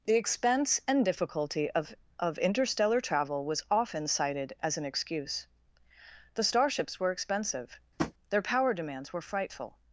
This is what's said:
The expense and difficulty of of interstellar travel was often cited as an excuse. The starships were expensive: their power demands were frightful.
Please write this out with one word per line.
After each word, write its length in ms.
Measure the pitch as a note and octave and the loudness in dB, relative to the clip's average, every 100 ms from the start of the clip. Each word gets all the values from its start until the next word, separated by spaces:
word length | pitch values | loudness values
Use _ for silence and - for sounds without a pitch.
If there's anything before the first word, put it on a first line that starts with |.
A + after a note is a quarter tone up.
The 100 | - | 4
expense 640 | A3+ G#3+ - A#3+ C4 D4 - - | 2 2 0 2 2 2 0 2
and 180 | C4+ | 4
difficulty 640 | F#3+ E3+ E3 D#3+ D3+ D#3 D3+ | 4 2 -2 -2 -2 0 0
of 260 | E3 D3+ - _ - | 0 -2 -12 _ -4
of 220 | F3 D3+ | -2 2
interstellar 600 | F#3 A3 C4 - G#3+ A#3+ | 2 2 0 2 4 2
travel 440 | - D3 C#3+ C#3+ | 2 0 0 -2
was 180 | C#3+ D3+ - | -2 -4 2
often 380 | G#3 A#3+ D#3+ D3+ | 2 2 -4 -2
cited 440 | - C#3+ C#3+ C3+ - | 0 0 -2 -6 -4
as 160 | D#3+ | -2
an 100 | D#3 | -2
excuse. 600 | C#3+ - - D#3+ C#3 - - _ _ _ - - - - - | -4 -4 -4 -6 -4 -8 -8 _ _ _ -20 -20 -20 -20 -10
The 100 | - | -2
starships 560 | G#3 A#3+ C#4 - - - | 2 4 4 2 -4 -2
were 120 | F#3 | -2
expensive: 680 | F#3 - G3+ G#3+ B2+ A#2+ - _ - - - _ | -2 -4 -2 -2 -6 -10 -16 _ -6 -6 -6 _
their 120 | G3+ | -2
power 300 | F#3+ B3 C4 | 0 2 2
demands 400 | F#3 D3+ C3+ C#3 | 0 -4 -8 -6
were 100 | F3 | -8
frightful. 560 | - G3 F#3+ - A#2+ - _ | -4 -4 -6 -8 -12 -12 _